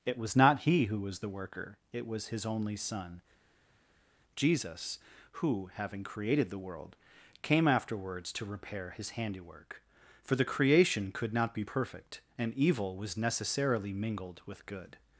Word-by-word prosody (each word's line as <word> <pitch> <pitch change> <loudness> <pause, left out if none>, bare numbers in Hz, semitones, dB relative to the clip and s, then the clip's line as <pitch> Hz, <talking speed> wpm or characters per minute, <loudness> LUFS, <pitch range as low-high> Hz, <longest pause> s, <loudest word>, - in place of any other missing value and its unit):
It 125 0 -1
was 115 -2 -4
not 135 +1 +9
He 155 -3 +5
who 110 0 -3
was 100 -2 -6
the 105 - -6
worker, 100 +1 -10 0.2
it 120 -1 -6
was 110 -2 -5
His 115 -1 -5
only 110 -1 -3
Son, 90 -4 -6 1.1
Jesus, 150 0 0 0.3
who, 95 -2 -2
having 100 -1 -6
created 110 +5 0
the 100 - -7
world, 95 -2 -12 0.5
came 155 +1 +5
afterwards 95 - 0
to 115 - -5
repair 100 -3 -9
His 105 -1 -6
handiwork. 95 -8 -9 0.4
For 135 - +1
the 130 -1 +3
creation 140 - +5
could 115 +1 -4
not 115 0 +1
be 105 - -3
perfect, 105 - -5 0.2
and 115 -1 -2
evil 135 - +2
was 100 -1 -7
necessarily 115 -2 0
mingled 100 -4 -6
with - - -14
good." - - -12
110 Hz, 155 wpm, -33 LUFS, 100-120 Hz, 1.1 s, not